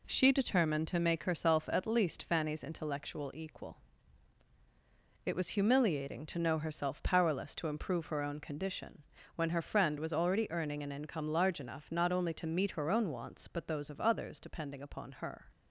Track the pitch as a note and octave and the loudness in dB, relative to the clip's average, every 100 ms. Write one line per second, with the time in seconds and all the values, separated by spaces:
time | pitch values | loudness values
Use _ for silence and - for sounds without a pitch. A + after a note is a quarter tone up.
0 | - - C4 C#4 B3+ F#3 D#3+ D3+ D#3+ F3 | -4 4 6 6 2 2 4 2 0 2
1 | E3+ E3 - E3+ E3+ D#3+ - F#3 A3 A#3 | 2 2 0 2 4 4 2 -2 2 2
2 | F#3 - - E3 D#3 D3+ - D3 D3+ C#3+ | 2 -2 -2 0 0 -4 -6 -6 -4 -4
3 | - D#3 C#3+ D#3 D#3+ - F2 - - _ | -6 -6 -6 -8 -12 -10 -12 -12 -20 _
4 | - - - _ _ - - _ _ _ | -20 -20 -20 _ _ -20 -20 _ _ _
5 | _ _ - F3+ F3+ - G3+ C4+ A#3 C#3+ | _ _ -2 0 0 2 6 6 6 2
6 | C#3 A2+ D3+ E3+ E3+ D#3+ D#3 - C#3 - | -2 -8 -6 0 2 0 -2 -2 -4 -2
7 | - F#3 F3 C3+ C3+ - D#3+ D3+ - F3+ | 2 4 4 2 -2 -4 -4 -4 -2 -2
8 | D#3+ D3 D3 D3 - D3 F#3+ - C3+ - | 0 -2 -2 -6 -6 -4 -4 -6 -10 -14
9 | - - - - E3 E3+ - G#3+ E3 D3+ | -20 -20 -14 -2 0 0 2 2 4 2
10 | D#3 D#3+ F3 G3 A3 E3+ D3+ D3 C#3+ C#3+ | 0 2 2 2 0 -2 -2 -2 -4 -6
11 | D3+ D#3+ D3+ D#3 F#3+ - B2 C3+ - E3+ | -6 -4 0 2 2 0 -8 -8 -4 0
12 | F3 F3+ F3 D#3+ D#3+ E3 G3 - D3 A3 | 2 2 0 -2 -2 0 0 0 2 2
13 | G3 B2 B2+ - - E3+ - D3+ D3 C#3+ | 2 -2 -6 -10 -6 -6 -4 -4 -4 0
14 | - F3+ A2 - - - D3 C#3 C#3+ - | 2 2 -2 -8 -10 -6 -6 -8 -10 -8
15 | B2 C3 D3 - - _ _ | -10 -8 -8 -8 -16 _ _